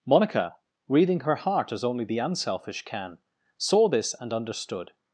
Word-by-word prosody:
Monica, - - +4 0.3
reading 175 +6 +5
her 155 0 +2
heart 190 +6 -1
as - - -6
only 120 -1 -1
the 115 +1 -4
unselfish 180 +9 -3
can, - - -9 0.4
saw 215 +3 +5
this 110 - 0
and 120 -2 -10
understood. 115 -1 -5
125 Hz, 150 wpm, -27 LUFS, 115-185 Hz, 0.4 s, reading